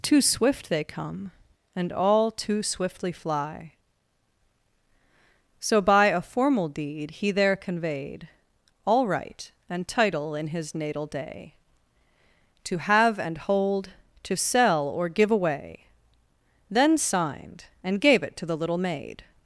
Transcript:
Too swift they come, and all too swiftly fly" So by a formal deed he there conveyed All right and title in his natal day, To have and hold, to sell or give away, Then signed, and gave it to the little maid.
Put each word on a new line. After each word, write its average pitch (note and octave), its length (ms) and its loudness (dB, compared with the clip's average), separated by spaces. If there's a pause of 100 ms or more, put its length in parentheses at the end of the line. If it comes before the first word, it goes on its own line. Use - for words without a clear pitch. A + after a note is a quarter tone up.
Too D4 200 4
swift - 480 0
they D#3 140 -2
come, E3+ 480 -10 (440)
and F3 180 -4
all G#3+ 380 4
too G#3 320 -4
swiftly - 480 -4
fly" D#3 640 -6 (1900)
So - 200 2
by G3+ 280 6
a F3+ 140 2
formal B3 480 0
deed D3+ 420 -8
he G3+ 180 -2
there G3 260 2
conveyed D#3+ 720 -8 (580)
All B3 200 4
right - 460 -6 (180)
and F3+ 180 -6
title E3 460 0
in D#3 140 -6
his D#3 260 -6
natal D3+ 320 -4
day, D3+ 480 -12 (1120)
To F3+ 160 -4
have G#3+ 400 4
and E3 180 -4
hold, G3 540 0 (320)
to F#3+ 120 -4
sell F3+ 520 2
or E3+ 200 -4
give G3+ 220 2
away, D#3+ 600 -2 (800)
Then C#4+ 300 4
signed, - 680 -4 (180)
and F#3+ 180 -2
gave C4+ 220 6
it - 140 -10
to E3+ 100 -8
the E3 100 -2
little E3 220 -2
maid. D3+ 440 -6 (220)